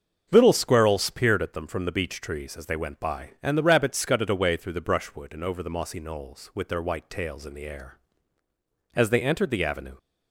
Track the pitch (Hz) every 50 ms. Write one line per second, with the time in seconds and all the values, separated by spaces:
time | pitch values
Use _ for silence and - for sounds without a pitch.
0 | _ _ _ _ _ _ 175 226 254 220 160 - - - 127 117 110 107 101 95
1 | - - - - 127 117 107 90 82 80 - 85 78 76 - 98 90 87 85 98
2 | 90 - - - - - 82 73 69 67 - - - - 82 78 80 76 73 _
3 | - 80 73 67 67 - - _ - 135 147 156 147 165 165 147 143 131 - -
4 | - - 135 110 110 95 104 90 95 87 85 85 - 95 82 85 80 - 92 85
5 | - - _ - 71 69 - 78 82 95 90 87 82 82 85 85 80 - - 90
6 | 78 80 80 73 69 67 73 - - - _ - 90 - 92 85 82 87 82 78
7 | _ _ - - 87 78 69 69 71 73 71 71 73 76 73 69 67 69 - _
8 | _ _ _ _ _ _ _ _ _ _ _ _ _ _ _ _ _ _ _ -
9 | 117 101 120 120 120 135 160 - 208 143 120 95 82 73 73 69 67 67 67 -
10 | _ _ _ _ _ _